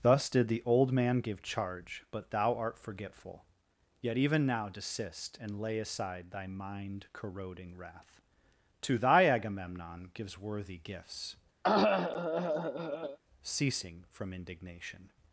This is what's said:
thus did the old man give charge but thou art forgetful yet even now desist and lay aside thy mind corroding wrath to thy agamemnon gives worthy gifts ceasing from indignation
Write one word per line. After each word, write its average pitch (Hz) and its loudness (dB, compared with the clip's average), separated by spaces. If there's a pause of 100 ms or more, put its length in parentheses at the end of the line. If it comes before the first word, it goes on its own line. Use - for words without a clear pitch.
thus 127 8
did 123 4
the 113 0
old 127 6
man 123 4
give 110 -4
charge 90 -6
but 107 -8
thou 113 2
art 113 -4
forgetful 95 -12 (560)
yet 117 0
even 143 4
now 113 0
desist 98 -8
and 104 -6
lay 110 -2
aside 90 -6
thy 95 -8
mind 98 -8
corroding 92 -10
wrath 87 -16 (600)
to 127 2
thy 147 8
agamemnon 90 0
gives 98 -10
worthy 101 -6
gifts - -10 (2000)
ceasing 90 -2
from 95 -8
indignation 90 -12 (220)